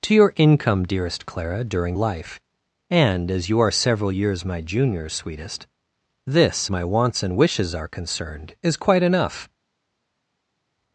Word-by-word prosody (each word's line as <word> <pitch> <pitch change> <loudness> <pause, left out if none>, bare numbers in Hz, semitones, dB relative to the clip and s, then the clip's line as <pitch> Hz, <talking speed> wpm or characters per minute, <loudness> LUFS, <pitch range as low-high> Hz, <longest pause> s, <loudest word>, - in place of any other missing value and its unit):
"To 215 - +3
your 210 -2 +7
income, 140 - +4
dearest 90 -2 -4
Clara, 85 +9 -6
during 90 -6 -3
life; 100 -6 -4 0.5
and 95 - +2
as 95 0 -3
you 110 +2 +2
are 110 -4 +4
several 105 -5 +1
years 95 -1 -2
my 90 -3 -6
junior, 90 -3 -2
sweetest! 80 0 -8 0.6
this, 155 -6 +2
my 90 -3 -3
wants 110 +7 0
and 95 -1 -3
wishes 110 - +2
are 80 -3 -7
concerned, 80 -2 -8
is 165 -3 0
quite 185 +1 +3
enough. 175 -1 0
100 Hz, 145 wpm, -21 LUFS, 85-130 Hz, 0.6 s, your